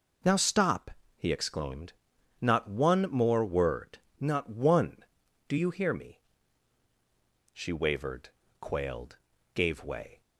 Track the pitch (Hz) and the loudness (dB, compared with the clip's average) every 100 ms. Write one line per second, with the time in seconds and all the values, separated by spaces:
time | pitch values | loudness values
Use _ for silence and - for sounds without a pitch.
0 | _ _ 180 190 - - 185 92 - - | _ _ 2 4 4 4 2 0 -4 -20
1 | _ _ 85 73 - 80 71 67 87 _ | _ _ -2 -2 -4 -6 -6 -8 -14 _
2 | _ _ _ _ 120 113 - 101 156 185 | _ _ _ _ 0 0 0 0 4 4
3 | 190 127 117 117 107 87 85 65 - - | 0 2 2 2 2 2 2 0 -8 -20
4 | _ _ 139 147 - 107 139 170 120 - | _ _ -4 -4 -6 0 4 4 2 -6
5 | _ _ _ _ _ 143 175 175 185 92 | _ _ _ _ _ -2 -2 -2 -4 -4
6 | 64 - _ _ _ _ _ _ _ _ | -10 -20 _ _ _ _ _ _ _ _
7 | _ _ _ _ _ - - 82 78 71 | _ _ _ _ _ -12 -6 0 0 0
8 | 69 64 - _ _ _ - 73 69 60 | -6 -10 -16 _ _ _ -6 -4 -4 -8
9 | 62 - _ _ _ - 85 78 71 64 | -14 -20 _ _ _ 0 0 -2 -8 -10
10 | - - _ | -12 -20 _